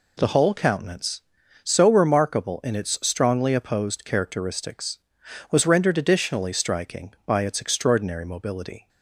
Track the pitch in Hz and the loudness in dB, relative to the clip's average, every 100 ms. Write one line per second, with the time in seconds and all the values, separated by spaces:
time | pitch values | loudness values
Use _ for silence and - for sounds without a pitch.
0 | _ - 131 139 165 202 139 101 90 87 | _ -2 2 4 4 2 0 0 -6 -8
1 | - - _ _ _ _ - - 196 220 | -8 -8 _ _ _ _ -2 4 6 6
2 | 160 147 151 110 95 87 120 107 101 - | 6 4 2 0 -4 -6 -4 -6 -4 -6
3 | - - 123 123 131 131 - 107 104 - | -4 0 2 2 0 -2 -2 -2 -2 -6
4 | - 107 92 - 92 - - - - - | -2 -2 -2 -4 -6 -6 -10 -10 -12 -12
5 | _ _ - - - 151 165 170 185 165 | _ _ -20 -20 0 2 4 4 4 0
6 | 139 113 - 117 92 90 - 87 87 87 | 2 2 0 -4 -4 -4 -2 -4 -4 -12
7 | 92 _ - 104 101 - - - 127 120 | -14 _ -2 0 0 -6 -6 -2 2 2
8 | 101 85 87 90 104 92 87 - _ _ | 0 -6 -8 -8 -8 -8 -10 -14 _ _